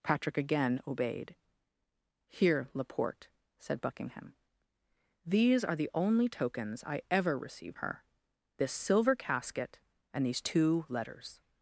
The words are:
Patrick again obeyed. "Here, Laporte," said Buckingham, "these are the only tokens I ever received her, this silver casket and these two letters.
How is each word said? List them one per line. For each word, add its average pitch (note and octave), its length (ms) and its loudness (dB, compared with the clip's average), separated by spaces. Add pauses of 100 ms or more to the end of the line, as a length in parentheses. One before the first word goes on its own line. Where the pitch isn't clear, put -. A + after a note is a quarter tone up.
Patrick D3+ 320 2
again C#3+ 520 2
obeyed. B2 480 -4 (920)
"Here, D3 460 2
Laporte," - 560 -4 (300)
said - 220 -4
Buckingham, - 520 -8 (920)
"these A#3 400 4
are E3+ 120 0
the D3+ 180 -2
only A3 340 2
tokens A#2+ 560 -4
I D3 280 -6
ever F3+ 260 2
received - 420 -12
her, - 260 -8 (540)
this - 160 0
silver A3+ 420 2
casket - 680 -4 (320)
and C3+ 140 0
these B2 160 -2
two D#3+ 460 2
letters. - 540 -8 (200)